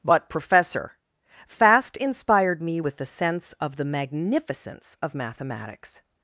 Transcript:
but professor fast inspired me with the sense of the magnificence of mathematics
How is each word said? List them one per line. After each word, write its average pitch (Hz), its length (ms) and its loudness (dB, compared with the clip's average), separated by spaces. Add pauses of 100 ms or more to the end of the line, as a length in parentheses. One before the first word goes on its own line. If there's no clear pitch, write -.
but - 260 4
professor 165 640 2 (540)
fast 226 500 4
inspired 196 680 0
me 165 200 -4
with 151 180 -2
the 135 100 -6
sense 170 480 -2
of 139 220 -6
the 143 80 -4
magnificence 147 1160 -4
of 147 140 -8
mathematics 117 880 -10 (200)